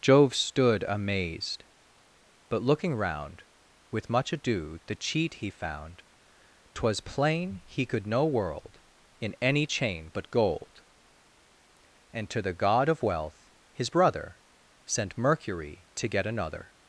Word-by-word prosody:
Jove 140 -1 +9
stood 120 -6 +4
amazed; 100 -4 -2 0.9
but 115 0 -1
looking 150 +4 +3
round, 75 -9 -4 0.5
With 110 - -4
much 125 +7 +1
ado 95 - -3
the 105 - -4
cheat 160 +7 -1
he 105 -3 -6
found; 80 0 -9 0.7
'Twas - - 0
plain 160 +6 0
he 135 - -2
could 115 -4 -3
no 115 +7 +3
world 125 -9 -2 0.4
in - - -5
any 145 +4 +4
chain 85 - -2
but - - -7
gold; - - 0 1.3
And 110 -2 -6
to 110 - -2
the 95 -1 -2
god 100 - +4
of 160 - +2
wealth, 80 -9 -3 0.2
his - - -2
brother, - - +3 0.5
Sent 95 -2 -1
Mercury 105 - -1
to - - -2
get 100 0 0
another. 110 -1 -5
110 Hz, 130 wpm, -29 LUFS, 95-140 Hz, 1.3 s, Jove